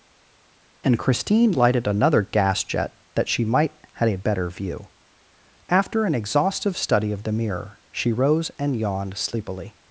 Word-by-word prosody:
And 120 -3 +4
Christine 215 - +3
lighted 120 - +3
another 105 +1 +4
gas 100 -1 +1
jet - - -3 0.2
that - - +1
she - - +1
might 150 +8 +2 0.2
had 115 -1 +1
a 100 - -2
better 95 -3 -1
view. 90 0 -8 0.8
After 195 +5 +2
an 175 -7 +1
exhaustive 145 - 0
study 105 0 +1
of 105 +1 -8
the 110 - -3
mirror 100 -3 -4
she 120 - 0
rose 150 +7 +2
and 145 -1 -1
yawned 100 -4 -3
sleepily. 100 -3 -5
115 Hz, 150 wpm, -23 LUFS, 100-145 Hz, 0.8 s, And